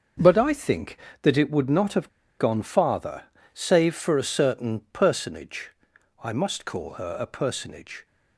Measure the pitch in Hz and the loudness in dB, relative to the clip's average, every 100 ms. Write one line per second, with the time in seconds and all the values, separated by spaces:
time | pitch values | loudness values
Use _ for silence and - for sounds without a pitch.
0 | _ - 170 180 277 294 - 95 - - | _ 6 6 6 2 -2 -2 -4 -4 -16
1 | - - - 131 143 147 131 151 202 127 | -20 0 2 2 2 0 2 2 2 -2
2 | - _ _ _ 120 110 - - 160 95 | -6 _ _ _ 0 0 0 2 2 0
3 | - - - _ _ - - 175 165 160 | -4 -14 -18 _ _ -12 2 4 4 0
4 | - 143 - - 135 120 120 110 _ - | 0 0 0 2 0 0 -4 -4 _ 2
5 | 190 135 - 80 71 - - _ _ _ | 2 2 -8 -12 -14 -14 -16 _ _ _
6 | _ _ 117 113 196 - - 95 80 - | _ _ -6 -4 -4 -6 -8 -10 -10 -10
7 | 87 85 120 - 135 - - - - - | -10 -8 -10 -4 -6 -6 -12 -16 -18 -20
8 | _ _ _ | _ _ _